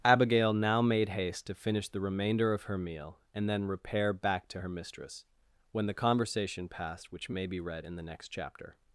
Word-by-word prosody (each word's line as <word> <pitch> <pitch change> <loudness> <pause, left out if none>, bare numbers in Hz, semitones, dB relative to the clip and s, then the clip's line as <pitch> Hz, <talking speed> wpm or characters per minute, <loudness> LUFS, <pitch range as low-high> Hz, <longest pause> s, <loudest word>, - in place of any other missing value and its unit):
Abigail 120 -3 +8
now 110 +1 +4
made 110 -3 +4
haste 95 -1 -3
to 100 - -6
finish 105 0 -1
the 100 - -6
remainder 105 +3 +2
of 105 - -3
her 100 - -4
meal, 80 -4 -8 0.2
and 105 0 -1
then 105 -1 0
repair 105 +2 0
back 90 -1 -1
to 95 - -9
her 90 0 -7
mistress, 85 -2 -10 0.5
when 110 -2 0
the 105 - -1
conversation 110 -6 +1
passed - - -8
which - - -9
may 95 0 -3
be 95 0 -5
read 85 -2 -7
in 85 +2 -11
the 85 - -9
next 80 -1 -11
chapter. - - -10
100 Hz, 200 wpm, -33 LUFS, 90-110 Hz, 0.5 s, Abigail